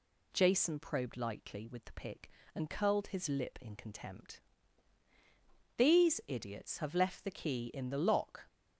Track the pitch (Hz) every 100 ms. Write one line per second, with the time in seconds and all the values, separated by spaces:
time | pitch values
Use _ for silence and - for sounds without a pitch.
0 | _ _ _ - 185 190 - 151 - 139
1 | 123 123 117 110 - 107 117 120 - -
2 | 117 - - - - - 156 - 208 208
3 | 202 190 170 139 127 - 110 104 113 -
4 | 104 95 - - _ _ _ _ _ _
5 | _ _ _ _ _ - _ - 269 349
6 | 349 - - 123 208 101 - - 147 170
7 | 185 - 196 - 165 127 120 - 127 139
8 | 185 170 - - - _ _